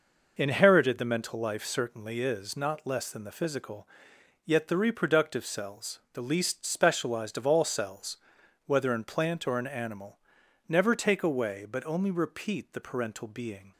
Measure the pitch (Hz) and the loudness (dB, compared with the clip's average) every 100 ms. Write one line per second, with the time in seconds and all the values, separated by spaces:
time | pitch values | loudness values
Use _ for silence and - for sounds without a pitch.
0 | _ _ _ - 143 131 196 185 131 120 | _ _ _ -2 -2 8 10 10 6 0
1 | 120 117 113 113 113 107 - - 120 113 | 0 -2 -2 -4 -2 -4 -4 -2 -4 -6
2 | 107 117 131 107 104 143 143 156 135 127 | -8 -4 -2 -2 -6 -6 -4 -4 -4 -4
3 | - 117 104 - 170 139 - 104 - - | -6 -10 -12 -6 -4 -4 -10 -14 -16 -20
4 | - - _ _ - 156 156 175 226 226 | -20 -20 _ _ 2 2 2 0 0 0
5 | 160 156 156 123 - - 101 104 - - | 4 4 4 -4 -6 -8 -8 -10 -14 -14
6 | _ - 123 165 175 - - - 170 - | _ -10 -2 0 0 -4 -6 4 4 4
7 | 127 113 110 - 127 160 156 - 98 98 | -4 -4 -4 -2 4 4 4 -2 -6 -8
8 | - - _ _ _ _ - 139 131 117 | -12 -12 _ _ _ _ 0 2 2 -2
9 | 110 - 160 170 - 123 127 139 117 104 | -2 -2 -2 -2 -2 -2 -4 -6 -8 -8
10 | 101 _ _ _ _ _ - 165 202 226 | -14 _ _ _ _ _ 0 2 4 2
11 | - 196 175 127 110 98 104 127 156 165 | 0 2 0 0 -2 -4 -6 -8 -4 -2
12 | 196 170 160 - - 180 - 123 - 127 | -2 0 -2 -4 -4 -4 -6 -12 -6 -4
13 | 113 - 113 107 117 98 98 | -4 -6 -12 -8 -8 -10 -16